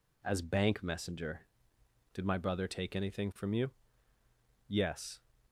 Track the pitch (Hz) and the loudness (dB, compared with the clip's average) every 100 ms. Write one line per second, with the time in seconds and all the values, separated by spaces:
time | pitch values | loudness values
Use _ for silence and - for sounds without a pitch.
0 | _ _ - 98 82 98 104 101 90 82 | _ _ 0 0 2 4 4 4 -2 -4
1 | - 82 80 80 - _ _ _ _ _ | -6 -6 -6 -6 -14 _ _ _ _ _
2 | _ - 92 92 92 90 92 - 90 95 | _ -4 0 2 2 0 -2 -2 -2 -2
3 | 98 98 101 - 101 110 131 _ _ _ | -2 -2 -4 -2 0 2 0 _ _ _
4 | _ _ _ _ _ _ _ 101 92 78 | _ _ _ _ _ _ _ 2 2 -2
5 | - - _ _ _ | -10 -14 _ _ _